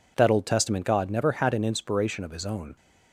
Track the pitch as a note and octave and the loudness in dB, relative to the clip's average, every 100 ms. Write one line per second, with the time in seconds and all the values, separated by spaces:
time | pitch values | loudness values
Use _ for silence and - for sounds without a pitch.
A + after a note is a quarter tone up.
0 | _ - A2+ A2 - A2 - G2 F#2 G#2+ | _ 2 4 4 2 0 0 -2 2 0
1 | F#2+ G#2+ D3+ - C3 A#2 A2 A2 - G2+ | 0 0 -2 0 0 0 -2 -4 -2 0
2 | G#2+ - F2 E2 F#2+ G#2+ D2+ - _ _ | 0 -4 -10 -8 -8 -8 -10 -16 _ _
3 | _ | _